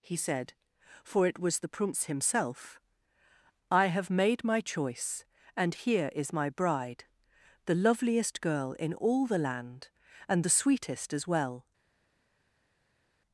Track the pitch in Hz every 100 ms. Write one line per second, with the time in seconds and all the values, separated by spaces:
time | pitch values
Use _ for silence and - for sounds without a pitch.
0 | - 170 - 135 127 _ _ _ _ -
1 | - 202 180 - 175 - 160 - 202 -
2 | - 139 - 240 135 123 - - _ _
3 | _ _ _ _ _ _ _ 185 190 175
4 | 180 185 202 240 226 220 - - 135 120
5 | - - - _ - - 175 - - 214
6 | 147 - 143 160 143 - 180 143 123 120
7 | - _ _ _ _ _ - 170 214 233
8 | 240 233 208 - 170 147 131 - 160 -
9 | 226 254 254 190 143 123 123 127 - _
10 | _ - - 180 175 - 277 262 - 127
11 | - 147 180 165 135 123 _ _ _ _
12 | _ _ _ _ _ _ _ _ _ _
13 | _ _ _